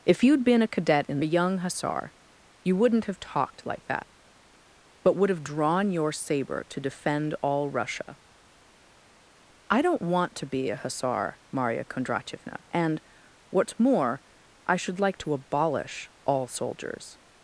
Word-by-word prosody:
"If 180 +5 +5
you'd 270 +1 +8
been 240 -2 +7
a - - +3
cadet 160 -9 +2
in 140 - -1
a 155 +3 0
young 180 +2 +3
hussar, 180 0 -3 0.5
you 185 0 +3
wouldn't 230 -1 +4
have 195 -2 -5
talked - - -3
like - - -6
that, - - -3 1.0
but 185 -2 +6
would 200 +1 +4
have 170 -6 -1
drawn 155 +7 +1
your 155 -3 0
saber 145 -4 -2
to 140 0 -7
defend 150 +2 -2
all 140 0 0
Russia." - - -4 1.5
"I - - +6
don't 315 - +2
want 180 0 +1
to 155 - -7
be 130 -1 -2
a - - -3
hussar, - - -3
Marya 125 -4 -1
Kondratyevna, 125 -4 -6
and, 160 -2 +1 0.5
what's - - +1
more, 255 +3 +4 0.5
I 175 - +4
should 190 +1 -4
like 195 -1 +2
to 150 - -4
abolish 145 +3 -2
all 135 -2 +1
soldiers." - - -7
170 Hz, 150 wpm, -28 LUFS, 145-195 Hz, 1.5 s, you'd